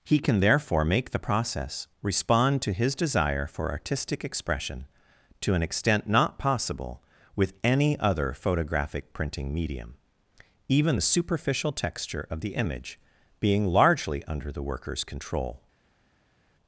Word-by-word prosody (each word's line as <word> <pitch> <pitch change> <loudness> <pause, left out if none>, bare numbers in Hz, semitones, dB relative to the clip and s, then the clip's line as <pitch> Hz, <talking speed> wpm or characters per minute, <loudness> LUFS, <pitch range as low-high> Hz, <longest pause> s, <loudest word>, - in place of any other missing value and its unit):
He 150 - +4
can 130 -7 +2
therefore 100 - +4
make 105 +11 +1
the - - -1
process 100 - -2 0.2
respond 115 +7 +3
to 105 - 0
his 120 +8 +1
desire 75 - +1
for - - -5
artistic - - -4
expression 65 +2 -4 0.5
to 100 - +1
an 85 -2 +2
extent 105 +6 +1
not 110 +2 +3
possible 70 - -2 0.3
with 95 -1 +1
any 145 +5 +4
other 80 -10 +1
photographic 80 -2 -2
printing 70 -2 -5
medium, 70 -7 -6 0.7
even 150 0 +4
the 110 - 0
superficial 155 - +1
texture - - -5
of 80 - -6
the - - -5
image 65 -1 -4 0.4
being 105 0 +3
largely 95 - +4
under 75 -2 -7
the 70 - -7
worker's 70 -2 -5
control. 65 +1 -6
95 Hz, 135 wpm, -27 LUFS, -, 0.7 s, He